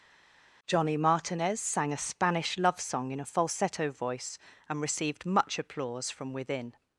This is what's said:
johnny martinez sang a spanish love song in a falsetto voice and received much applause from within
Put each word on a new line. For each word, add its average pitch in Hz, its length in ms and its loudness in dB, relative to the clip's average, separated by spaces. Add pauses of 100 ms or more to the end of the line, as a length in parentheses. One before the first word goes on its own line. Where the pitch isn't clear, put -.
(680)
johnny 156 280 4
martinez 165 640 2
sang 147 320 0
a 143 60 -2
spanish 175 640 0
love 180 220 4
song 131 320 -4
in 139 80 -4
a 143 40 -8
falsetto 165 680 0
voice 127 480 -6 (300)
and 151 120 -2
received 151 460 -2
much 185 320 2
applause 127 520 -6
from 131 220 -10
within 131 420 -6 (240)